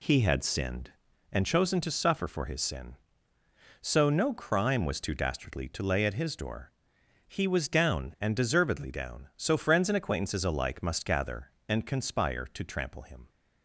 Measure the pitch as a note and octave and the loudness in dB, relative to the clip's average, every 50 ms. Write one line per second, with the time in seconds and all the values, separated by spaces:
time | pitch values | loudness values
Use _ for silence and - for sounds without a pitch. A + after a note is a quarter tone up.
0 | - - D3 C3+ A2+ F2+ C#2 C2 - - - - C2+ B1+ B1 B1 B1+ - - _ | 4 6 6 6 6 6 4 2 2 -2 -2 -2 -2 -2 -6 -8 -10 -12 -16 _
1 | _ _ _ _ _ _ - G2 F#2 - - E3+ F#3 F3 F#3+ F#3 D3+ D#3+ - - | _ _ _ _ _ _ 0 0 0 4 2 2 2 2 0 -2 -2 -2 -4 0
2 | - E3+ D#3+ - - D#2+ - - C2+ C2 C2 - - - D2 C2 B1+ A#1+ C2 _ | 0 0 0 0 -4 -6 -4 -6 -6 -6 -4 -4 -4 -6 -6 -8 -12 -14 -16 _
3 | _ _ _ _ _ _ _ _ _ _ _ _ - - - _ - - - D#3 | _ _ _ _ _ _ _ _ _ _ _ _ -20 -20 -20 _ -8 2 4 4
4 | D3 D3 D3 D#3+ A3+ C#4+ A#3+ - - - A2 G2 G#2 B2+ C3+ B2 F2 C#2+ C#2 - | 6 6 4 4 2 2 0 -4 -2 0 2 2 4 2 2 2 2 0 -2 -2
5 | - - D2 C#2 C#2+ C2 - - - - - C#2 C2+ C#2 - - G2+ F#2+ F#2 G2+ | -4 -4 -2 0 -2 -2 -2 -4 -12 -10 -8 -8 -8 -8 -6 -4 0 2 2 4
6 | G#2+ G#2 G2 A2 E3 D#3+ - - C#2+ A#1+ A#1 A#1+ - - _ _ _ _ _ _ | 2 2 0 0 -4 -4 -4 -6 -8 -8 -8 -10 -12 -16 _ _ _ _ _ _
7 | _ _ _ _ _ _ - - G3 F#3+ F3+ F3+ D3+ - - D#3+ E3+ D#3+ G#2 D2 | _ _ _ _ _ _ -2 0 0 2 2 2 0 2 2 2 4 4 2 0
8 | C2+ C#2 - _ G#2 G#2+ A2 B2+ B2+ A2 C3+ F3 F3+ C#3+ F#2 - C#3+ C2+ - C#2+ | -2 -6 -6 _ -2 -2 0 0 0 4 4 2 4 2 0 -2 -4 -8 -6 -6
9 | C2 B1 A#1 B1+ C2+ - _ - - - D#3+ D3+ - - D#3 F3 F#3 F#3+ G#3 G3 | -8 -8 -10 -14 -16 -18 _ -6 0 0 0 2 4 4 4 4 4 2 0 -2
10 | - - G#2+ E2 G2 - - F#2+ F2 F2+ D#2 C#2+ B1+ C2 B1+ - - E2+ E2+ - | 0 0 -2 -2 0 -2 -2 -2 0 0 0 0 0 -2 -2 -2 -4 -2 -2 -2
11 | - - F2 C#2 B1 B1 A#1+ A#1 A#1+ - _ _ _ - G#2+ A2 G#2+ - C3+ C3+ | -2 0 0 0 0 -4 -6 -10 -12 -16 _ _ _ -2 -2 -2 0 -2 -4 -4
12 | - - - - F#2+ C#2+ B1+ B1 B1 - _ - E2 - - - C2 A#1+ - D2 | -4 -4 -2 -2 -2 -2 -2 -4 -8 -10 _ -10 -10 -6 -6 -6 -6 -6 -10 -14
13 | - - B1+ B1 B1+ - _ _ _ _ _ _ | -16 -16 -18 -18 -20 -20 _ _ _ _ _ _